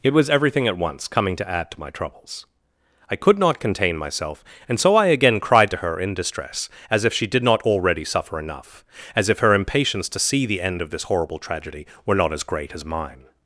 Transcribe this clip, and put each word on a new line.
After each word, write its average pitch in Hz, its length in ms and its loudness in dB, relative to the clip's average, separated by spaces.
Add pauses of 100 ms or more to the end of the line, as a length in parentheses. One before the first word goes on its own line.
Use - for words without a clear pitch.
It 135 100 2
was 151 160 4
everything 143 380 2
at 92 120 -2
once 80 280 -4
coming 95 280 0
to 95 140 -6
add 87 220 -4
to - 80 -18
my 73 120 -12
troubles. - 560 -12 (640)
I 101 40 -2
could 202 220 4
not 175 220 0
contain 92 380 -2
myself, 76 460 -8 (240)
and 120 120 -2
so 196 160 6
I 214 120 6
again 127 320 4
cried 107 320 6
to 90 60 -4
her 85 220 -4
in 95 160 -2
distress, - 540 -8 (200)
as 110 160 2
if 113 80 2
she - 140 -2
did 123 160 0
not 117 200 4
already 90 420 2
suffer - 340 -4
enough, 78 440 -12 (320)
as 101 140 2
if 110 100 2
her 107 140 6
impatience 101 560 0
to - 100 -8
see 139 260 0
the 101 160 -4
end 90 200 -2
of 80 80 -6
this 80 140 -8
horrible 82 340 -2
tragedy 76 480 -10 (200)
were 101 100 2
not 82 180 2
as 76 100 -6
great 76 300 -6
as 76 120 -12
mine. 78 400 -8 (200)